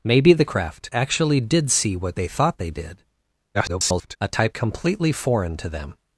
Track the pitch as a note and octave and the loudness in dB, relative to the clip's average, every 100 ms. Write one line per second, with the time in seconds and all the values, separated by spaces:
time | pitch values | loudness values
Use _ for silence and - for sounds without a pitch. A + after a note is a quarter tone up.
0 | A2+ B2+ D3 E3 D3 G#2 E2 - - A#2+ | 4 6 8 6 4 0 -4 -8 -6 -4
1 | C3+ - D#3 C#3 A2+ E3 C#3+ - G#2+ F#2 | -2 0 2 2 2 0 2 0 0 -2
2 | F2+ F#2+ F2 - D3+ - F2 D#2+ D#2+ F#2 | -4 -4 -6 0 0 0 -8 -8 -12 -16
3 | _ _ _ _ _ G2+ - F2 - F2+ | _ _ _ _ _ -4 -2 -2 0 -2
4 | - - G2+ - A2+ - A2 - E3+ G3+ | -4 -6 -2 0 0 0 -4 0 -2 0
5 | D#3+ C#3+ C3+ A#2 F2 D#2+ F2+ D#2+ C#2+ - | 0 0 0 0 0 -4 -6 -8 -10 -14
6 | _ | _